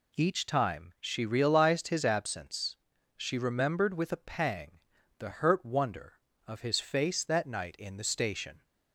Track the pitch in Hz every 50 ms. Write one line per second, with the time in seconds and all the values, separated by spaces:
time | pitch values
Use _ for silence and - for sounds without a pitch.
0 | _ _ _ - 156 185 - - - - - 139 117 95 80 76 85 90 _ _
1 | - - - - 117 104 117 127 139 143 156 156 156 160 170 170 - - 170 160
2 | 147 120 107 104 - - - 87 76 - - - - - - _ _ _ _ _
3 | _ _ _ - - - 135 123 123 123 120 123 131 147 165 175 196 208 190 160
4 | 165 - 180 - _ - - - 165 135 101 87 73 - - _ _ _ _ _
5 | _ _ _ _ 110 104 - - 147 160 190 180 - 117 120 139 139 120 95 -
6 | - - _ _ _ _ _ _ _ - 113 - - 120 104 - - - - 139
7 | 147 175 175 - - - 156 170 - 135 117 101 90 87 - - 101 98 95 101
8 | 107 - - - 120 107 95 - - - 76 - _ _ _ _ _ _